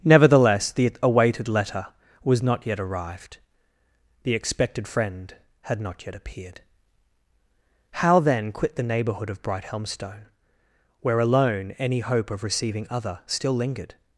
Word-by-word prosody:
Nevertheless, 140 -10 +8
the 125 -3 +1
awaited 120 -2 +4
letter 105 -2 -2 0.4
was 125 -3 +3
not 125 -1 -1
yet 105 -3 -3
arrived; 90 -2 -8 0.9
the 125 - -1
expected 110 -1 -2
friend 95 -5 -5 0.3
had 120 -2 -5
not 95 -4 -10
yet 95 - -11
appeared. 95 -2 -15 1.3
How, 175 +1 +5
then, 125 -10 +1
quit - - -4
the 130 - -2
neighbourhood 115 -2 -3
of 95 -3 -9
Brighthelmstone, 105 +1 -8 0.7
where 115 -1 +1
alone 115 -5 +2
any 125 -1 -1
hope 115 -1 -2
of 100 0 -7
receiving 110 +1 -3
other 110 -7 -6
still 135 -2 -1
lingered? 125 +1 -5
110 Hz, 130 wpm, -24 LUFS, 100-125 Hz, 1.3 s, Nevertheless